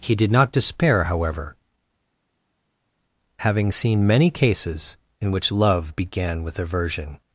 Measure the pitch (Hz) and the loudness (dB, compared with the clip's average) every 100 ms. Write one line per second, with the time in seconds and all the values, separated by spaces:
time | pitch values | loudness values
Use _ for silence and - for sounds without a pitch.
0 | - 107 107 120 135 131 - - 165 107 | 0 0 4 4 4 2 0 2 2 4
1 | 85 87 82 78 69 - _ _ _ _ | 2 -2 -2 -4 -10 -16 _ _ _ _
2 | _ _ _ _ _ _ _ _ _ _ | _ _ _ _ _ _ _ _ _ _
3 | _ _ _ _ 110 104 104 - 117 107 | _ _ _ _ 0 2 0 0 0 2
4 | 101 113 170 - 131 95 - 82 - - | 4 4 2 2 0 0 -4 -6 -8 -10
5 | _ _ 101 95 - 101 104 90 80 - | _ _ -2 -2 -2 2 2 2 -2 -6
6 | 90 - 90 82 82 - 87 87 85 - | -6 -4 -4 -4 -6 -6 -6 -4 -4 -6
7 | 76 71 _ | -10 -14 _